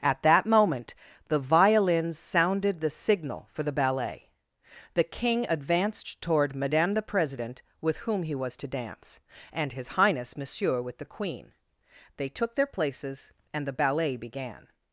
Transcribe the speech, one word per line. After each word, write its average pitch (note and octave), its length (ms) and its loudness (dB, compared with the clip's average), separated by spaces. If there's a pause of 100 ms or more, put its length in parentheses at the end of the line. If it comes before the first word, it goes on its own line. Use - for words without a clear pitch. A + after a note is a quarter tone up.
At C#3 200 0
that E3 240 6
moment G#3 480 2 (320)
the D#3 100 0
violins E3 800 4
sounded F#3 640 0
the D#3 80 -2
signal D3+ 600 -2
for - 120 -8
the C#3+ 100 -2
ballet. C3 600 -2 (640)
The E3+ 80 4
king A#3 440 -2
advanced E3+ 760 -2
toward D3 340 2
Madame D#3 400 2
the G#3+ 60 0
President, C3+ 600 -4 (200)
with D#3+ 160 0
whom G3+ 260 -2
he D#3 120 -2
was C3 220 -4
to C#3 100 -6
dance, B2 520 -6 (320)
and C#3+ 220 -4
his C3 260 -4
Highness E3+ 380 2
Monsieur C#3 440 -2
with B2 180 -8
the C#3+ 60 -10
queen. C#3 480 -10 (640)
They C#3 120 -4
took - 260 -4
their C#4 120 2
places, C#3 680 -4 (200)
and D3 140 -4
the C3+ 60 -4
ballet C#3+ 420 0
began. A#2+ 540 -12 (240)